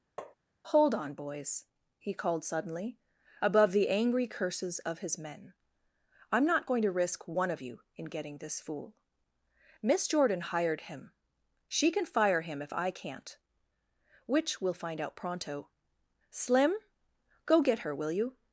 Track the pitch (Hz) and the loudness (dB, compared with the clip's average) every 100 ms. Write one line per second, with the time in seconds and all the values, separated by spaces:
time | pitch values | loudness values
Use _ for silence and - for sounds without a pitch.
0 | _ - - _ _ _ - 302 302 233 | _ -18 -18 _ _ _ 2 4 6 2
1 | 147 143 143 147 139 - _ _ _ _ | -6 -8 -10 -6 -6 -8 _ _ _ _
2 | 208 185 190 165 - 160 160 160 220 - | -8 -4 -2 -2 -2 -4 -4 -6 -8 -10
3 | _ _ _ - 208 208 214 196 190 202 | _ _ _ -2 4 6 6 6 4 4
4 | 240 247 240 - 185 - 185 170 - 165 | 2 0 -2 -2 -4 -2 -4 -4 -4 -6
5 | 180 - 156 147 - _ _ _ _ _ | -4 -6 -6 -12 -18 _ _ _ _ _
6 | _ _ - 220 302 339 - 247 214 180 | _ _ -2 2 2 2 0 0 2 2
7 | 175 - - 170 185 156 127 117 _ - | 0 -2 -4 -2 -2 -2 -8 -14 _ -14
8 | 160 156 147 147 156 - - 147 135 _ | -10 -8 -10 -10 -8 -8 -6 -8 -10 _
9 | _ _ _ _ _ _ _ _ 214 359 | _ _ _ _ _ _ _ _ 2 2
10 | - 311 262 180 170 170 170 156 - 143 | 2 4 4 2 -2 0 0 -2 -6 -14
11 | - _ _ _ _ _ _ - 311 359 | -16 _ _ _ _ _ _ 0 2 0
12 | 359 233 208 170 165 143 147 - 185 180 | 0 2 4 2 -2 -8 -6 -4 -4 -4
13 | 170 135 - - _ _ _ _ _ _ | -10 -10 -14 -18 _ _ _ _ _ _
14 | _ _ - 285 320 - 185 175 170 160 | _ _ 0 0 0 -4 -4 -4 -6 -6
15 | 151 - 180 180 - 143 147 _ _ _ | -8 -6 -8 -6 -6 -8 -10 _ _ _
16 | _ _ _ - - 254 285 415 _ _ | _ _ _ -4 4 4 4 0 _ _
17 | _ _ _ _ - 320 277 165 151 143 | _ _ _ _ 4 6 6 0 -2 -4
18 | 151 175 247 _ _ | -2 -2 -2 _ _